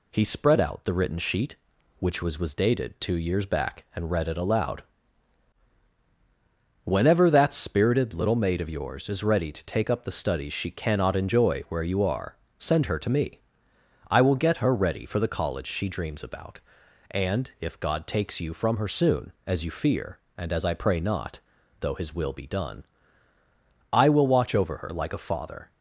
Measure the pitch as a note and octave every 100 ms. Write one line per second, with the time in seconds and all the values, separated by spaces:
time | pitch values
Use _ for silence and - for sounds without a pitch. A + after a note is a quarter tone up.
0 | _ - G#2 - D3 D3 F#2 F2 - F2+
1 | F#2 E2+ - - C#3 - _ _ _ _
2 | F#2 - F2 D2 E2 - G2+ G#2+ B1+ -
3 | - F2 E2 F#2+ G2 D#2+ C2+ - _ -
4 | E2 E2+ E2 E2 F2+ A2 E2 - - _
5 | _ _ _ _ _ _ _ _ _ _
6 | _ _ _ _ _ _ _ _ - F#2+
7 | C3 E3+ F3+ C#3+ C#3 - - G2+ A2 B2
8 | A#2+ E2 F2+ A#2 G2 F2 D#2+ D2+ C2 C2+
9 | - G2 G#2+ G#2 D#2+ - - A2+ A2 A#2+
10 | - - - E2 C#2+ - - - A#2 G#2
11 | F#2+ F#2+ F#2+ A#2 A2 C#2 - E2+ E2 F#2+
12 | G2 B1 G1+ _ _ _ - E3 C#3+ D#2
13 | - C#3+ - - _ _ _ _ _ _
14 | - A2 C3 C3 D#3+ E3 B2 A#2 F#2 D2+
15 | - G#2 F#2 - D2+ C2 D2 - G2+ -
16 | D#2+ D2+ - - - - _ _ _ _
17 | _ G2 F#2 G#2+ C3 _ E2 - D#2 D2+
18 | - G#2+ G2+ - D#2+ D#2+ A2+ A2 G#2 -
19 | E3+ D2 - _ - F2+ E2 - D3+ F#2+
20 | - - _ - F2 E2 E2+ E2+ A2+ F2
21 | F2 F#2 - - _ _ _ _ D2+ C#2+
22 | E2 F2 C#2+ - C#2 G2 C#2+ G#1 - _
23 | _ _ _ _ _ _ _ _ _ A2+
24 | C#3+ D3 C3+ B2+ B2 G#2 F2 C#2+ - E2+
25 | D#2 - - D#2 D#2 - D#2+ _